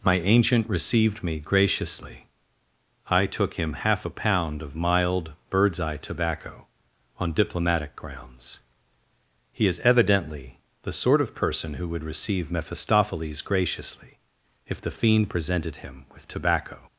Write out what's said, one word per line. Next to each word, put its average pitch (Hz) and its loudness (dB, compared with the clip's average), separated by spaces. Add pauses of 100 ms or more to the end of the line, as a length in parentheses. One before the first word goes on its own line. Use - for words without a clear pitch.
My 92 4
ancient 113 4
received 110 2
me 80 -2
graciously. 95 0 (800)
I 92 2
took 95 -2
him 80 -2
half 104 -2
a 87 -2
pound 85 -2
of 73 -10
mild 87 0 (160)
bird's 98 2
eye 78 -4
tobacco, 76 -6 (500)
on 87 -2
diplomatic 85 0
grounds. 65 -10 (920)
He 107 0
is 87 0
evidently 92 2 (220)
the - -4
sort 139 4
of 131 -4
person 80 -2
who 85 -4
would 82 -4
receive 80 -2
Mephistopheles 82 0
graciously, - -4 (460)
if - -6
the - -6
fiend 107 4
presented 82 -2
him 67 -14
with - -20
tobacco. 85 -2 (200)